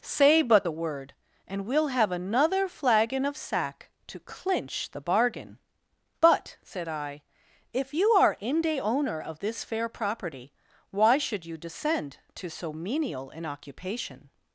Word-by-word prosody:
Say 300 +2 +6
but 215 - +5
the 175 - -1
word, 155 -4 -6 0.3
and 195 0 -5
we'll 300 +7 +2
have 240 -8 +2
another 275 - +2
flagon 260 -4 +2
of 285 0 -1
sack 305 - -4 0.2
to - - -10
clinch 370 - -3
the 145 - -8
bargain.' 220 - 0 0.6
'But,' 335 0 +5
said 175 -4 -7
I, 145 -1 -6 0.5
'if 270 +2 -3
you 390 +8 +3
are 390 - +6
inde 310 +9 0
owner 270 - 0
of 160 -1 -9
this 215 +3 -3
fair 230 0 -2
property, 175 - -5 0.4
why 220 +6 +5
should 210 - -3
you 165 -1 -7
descend 165 - -3 0.2
to 180 - -8
so 160 -1 -7
menial 165 - -3
an 165 +1 -9
occupation? 160 - -7
215 Hz, 150 wpm, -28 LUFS, -, 0.6 s, Say